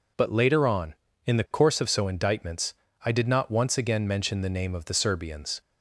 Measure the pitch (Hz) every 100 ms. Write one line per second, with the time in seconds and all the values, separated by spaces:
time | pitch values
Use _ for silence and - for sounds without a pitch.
0 | _ - 110 107 127 156 139 98 80 -
1 | _ _ - 120 - - 151 - 131 -
2 | 98 92 101 104 87 82 - - _ _
3 | 123 117 117 127 - 107 127 - 113 107
4 | 104 98 98 101 95 92 92 90 - -
5 | 110 90 82 76 73 - _ _